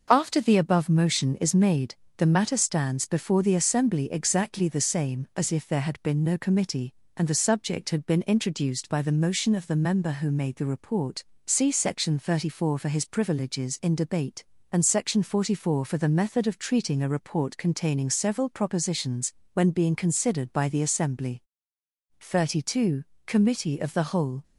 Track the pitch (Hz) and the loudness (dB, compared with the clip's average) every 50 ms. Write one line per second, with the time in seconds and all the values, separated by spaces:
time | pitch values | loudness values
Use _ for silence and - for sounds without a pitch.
0 | _ - 240 269 311 - - 302 226 - 214 190 170 - 185 175 156 - 160 160 | _ 6 4 4 4 2 -2 0 4 6 6 6 6 4 2 2 4 4 4 4
1 | 170 165 - - 143 131 135 - 170 156 - 185 202 202 165 139 131 123 - _ | 4 2 2 0 0 -2 0 0 -2 2 4 4 4 4 2 0 0 -4 -8 _
2 | - - _ - 170 160 165 180 214 - 277 226 - - - 165 139 131 131 131 | -20 -20 _ 0 2 4 4 4 2 0 0 -2 -2 0 0 -2 -2 -2 -2 -4
3 | - - 175 160 - - 196 190 190 202 185 175 - - - 233 262 240 190 151 | -4 -2 -4 -4 0 0 0 2 4 2 2 2 2 0 2 2 2 2 2 0
4 | 135 139 - 160 - - - 185 208 - - - 185 165 151 147 139 - - 180 | -2 -2 -4 -4 -2 0 0 0 -2 -2 -2 -2 -2 0 0 0 -2 0 0 -2
5 | 147 135 127 127 139 _ _ - 156 - 165 156 - - 165 143 135 160 147 - | -2 -2 -4 -6 -8 _ _ -4 -2 -2 -2 -4 -2 -2 -2 -2 -2 -2 -6 -4
6 | - 151 147 151 156 160 175 170 - 190 190 202 190 - - 135 123 131 _ - | -2 -2 0 2 2 2 0 0 0 2 2 2 2 0 -2 -6 -6 -6 _ -18
7 | - _ _ - 170 151 156 - - - 220 220 - - 185 - - - 165 151 | -20 _ _ -2 0 0 0 0 2 2 0 0 0 -6 -8 -6 -4 -4 -4 -4
8 | 147 - 165 175 - - 208 220 - 196 156 - 143 135 127 - - - - 147 | 0 0 0 0 2 2 0 2 2 -2 -2 -2 -2 -2 -2 -4 -4 -4 -2 -2
9 | 143 151 151 151 165 170 190 - - 220 214 196 170 - 160 156 156 165 185 196 | 0 0 2 2 2 0 0 0 0 0 0 0 0 -2 0 0 2 2 0 0
10 | 170 165 143 143 156 151 143 143 139 135 131 - 147 139 135 - - - 226 202 | 0 -2 -4 -2 -2 -2 0 0 -2 -4 -4 -4 -4 -4 -4 -6 -6 -4 -2 -2
11 | 143 127 - - - - - - _ - - - 262 277 269 - - 180 180 - | -2 -4 -6 -10 -16 -16 -20 -16 _ -4 0 0 0 0 0 0 -2 -2 -2 -2
12 | - 170 151 143 - - 170 156 - 156 - - 170 156 147 139 - 151 143 156 | -2 -2 -2 -2 0 0 0 0 0 -4 -4 -2 -2 0 0 0 -2 -2 -2 -2
13 | - - - 214 220 - 160 135 135 127 - 135 131 127 - - - 170 165 160 | -4 -4 -4 -2 -2 0 -2 -2 -2 -6 -4 -6 -6 -6 -6 -2 0 0 0 0
14 | 160 - 190 170 139 131 _ - - _ - - - _ - 175 165 - - 208 | 0 -2 -2 -2 -2 -4 _ -14 -20 _ -20 -20 -10 _ 0 0 2 2 0 0
15 | - - - 214 185 - - 202 196 - 208 - - 180 156 139 135 - - 151 | -2 0 0 0 0 2 0 -2 0 0 -2 -2 0 -2 0 0 -2 -2 -2 0
16 | 165 151 156 165 196 214 - 240 202 226 196 _ - - 254 240 - - 147 139 | 2 2 2 2 0 0 -2 -2 -2 -2 -4 _ -4 0 0 0 0 0 -2 -2
17 | 139 139 143 147 _ - - 170 139 131 - - - 175 160 - 175 160 143 139 | 0 0 -2 -4 _ -4 -2 -2 -2 -2 -4 -2 -2 -2 -2 0 0 0 0 0
18 | 135 131 - - - 202 214 - 262 262 _ - 208 190 - 175 160 185 165 - | 0 -2 -2 -2 -2 -2 -2 -2 -4 -4 _ -4 -4 -2 -2 -2 -2 -2 -4 -4
19 | - 131 123 123 123 - _ - - _ _ 180 180 185 170 180 170 165 160 - | -4 -4 -4 -4 -4 -6 _ -12 -20 _ _ 2 2 2 4 2 2 2 0 0
20 | - 170 156 - - 247 190 151 127 123 _ 147 143 143 147 147 151 151 - - | 0 -2 -2 0 -2 -2 -2 -2 -4 -2 _ -2 -2 0 0 -2 0 0 0 -2
21 | 170 143 131 123 131 127 123 123 _ _ _ _ _ _ _ _ _ _ _ _ | -2 -2 -2 -4 -6 -6 -6 -8 _ _ _ _ _ _ _ _ _ _ _ _
22 | _ _ _ _ - - - 180 165 151 - 160 - - - 254 240 190 143 135 | _ _ _ _ -10 -2 0 0 0 2 -2 -2 -4 -2 -2 0 2 2 0 -2
23 | 147 _ - - _ - - 214 202 233 247 - - 170 143 - - 147 - 180 | -4 _ -20 -20 _ 0 2 4 4 4 2 0 -2 -4 -2 -2 -4 -2 -2 -2
24 | 156 - - 180 151 131 127 135 - _ _ | -2 0 0 -2 -2 -2 -4 -8 -10 _ _